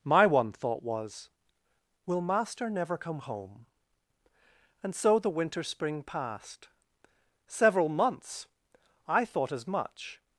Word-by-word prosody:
My 170 +8 +8
one 130 - +4
thought 115 +1 -4
was: 110 -3 -7 0.8
"Will 180 0 -1
Master 210 +6 -1
never 175 -4 -2
come 160 -2 -7
home?" 105 -3 -11 1.2
And 195 -2 -6
so 215 0 +5
the 215 -1 0
winter 165 -1 -3
spring 150 -1 -4
passed. - - -8 0.8
"Several 195 -8 +5
months," 200 +12 -1 0.6
I 235 +1 +4
thought 135 - -2
as 125 -5 -7
much! - - -6
165 Hz, 120 wpm, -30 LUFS, 130-200 Hz, 1.2 s, My